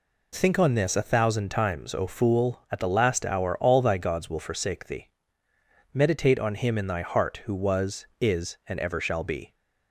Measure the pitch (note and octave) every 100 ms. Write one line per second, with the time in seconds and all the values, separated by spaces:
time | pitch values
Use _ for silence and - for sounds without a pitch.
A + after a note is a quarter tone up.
0 | _ _ _ - F#3 F#3 E3 A#2 F#2 G2+
1 | - A#2 A2+ G#2+ G2 - G#2+ D#2 A1+ -
2 | F#2 - A#2+ A#2 B2 A#2+ _ - F#2 G2
3 | B2 B2 G2+ F#2+ F#2 - B2+ C3 B2 F#2+
4 | F2+ E2+ - D#2 - D2+ G2+ E2+ - C2+
5 | - _ _ _ _ _ _ _ _ C3
6 | D3+ D#3 C#3 C3 G#2+ G2+ B2 A2 F#2+ F2
7 | E2+ A#2+ E2 - - F#2+ G2 F#2+ G2 -
8 | - _ A#2 F2 F2 - - F#2 E2+ E2+
9 | - E2 E2 C#2 - _ _ _ _